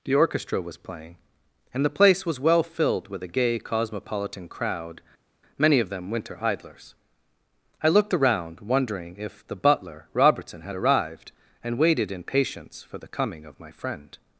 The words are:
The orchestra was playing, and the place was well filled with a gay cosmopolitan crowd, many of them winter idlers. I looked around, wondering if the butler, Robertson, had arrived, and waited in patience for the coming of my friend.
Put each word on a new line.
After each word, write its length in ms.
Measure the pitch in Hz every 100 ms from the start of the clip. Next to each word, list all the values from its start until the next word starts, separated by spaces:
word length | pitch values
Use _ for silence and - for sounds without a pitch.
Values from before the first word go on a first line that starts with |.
The 120 | -
orchestra 440 | 139 156 135 - 101
was 180 | 85 -
playing, 400 | - 85 80 87 _ _ _ _ _
and 100 | 135
the 60 | 143
place 340 | 143 202 185
was 160 | 175 131
well 240 | 143 170
filled 460 | 165 - 147 101 95
with 120 | 95
a 60 | 87
gay 320 | 127 123 117
cosmopolitan 880 | - 113 113 104 - 104 101 98 85
crowd, 540 | - 113 90 82 82 _ _ _ _ _ -
many 220 | 151 139
of 80 | 95
them 240 | 92 92
winter 320 | 113 - 87
idlers. 520 | 113 98 80 76 - _ _ _ _ _ _ _ _ _
I 60 | 160
looked 260 | 190 208
around, 460 | 160 131 98 82 87
wondering 560 | 104 135 120 98 85 92
if 320 | 104 - -
the 80 | 98
butler, 520 | 143 147 90 78 -
Robertson, 500 | 120 143 - - 85
had 140 | 85
arrived, 580 | 95 120 131 80 82 - _ _ _
and 160 | 120 117
waited 320 | 165 143 98
in 140 | 92
patience 580 | - 139 131 - 78 -
for 160 | - 95
the 100 | -
coming 380 | - 123 80 78
of 140 | 73
my 100 | 80
friend. 480 | - 131 90 73 - _